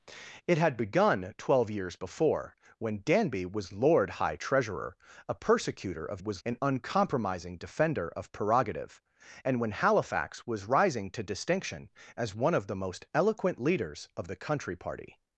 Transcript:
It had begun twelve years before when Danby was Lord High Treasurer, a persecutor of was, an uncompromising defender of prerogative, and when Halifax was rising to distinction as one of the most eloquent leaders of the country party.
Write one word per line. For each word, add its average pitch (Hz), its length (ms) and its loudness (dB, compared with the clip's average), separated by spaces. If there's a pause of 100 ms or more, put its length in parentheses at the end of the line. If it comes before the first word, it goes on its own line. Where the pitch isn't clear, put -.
(460)
It 175 100 6
had 151 200 4
begun 117 600 2
twelve 127 320 4
years 95 260 -4
before 92 600 0 (240)
when 107 260 -4
Danby 139 400 2
was 95 260 -6
Lord 110 380 4
High 85 260 -2
Treasurer, 98 640 -2 (320)
a 123 60 -2
persecutor 98 720 0
of 98 160 -8
was, 98 260 -6
an 120 160 -2
uncompromising 117 960 0
defender 104 600 -2
of 98 140 -10
prerogative, 101 680 0 (460)
and 127 160 2
when 110 120 -2
Halifax 143 760 0
was 107 180 -4
rising 123 460 2
to 117 120 -6
distinction 98 680 -4 (260)
as 113 160 -4
one 135 220 2
of 113 100 0
the 104 100 -6
most 95 380 -6
eloquent 190 460 2
leaders 117 580 -2
of 98 100 -8
the 95 80 -8
country 123 400 -4
party. - 440 -10 (180)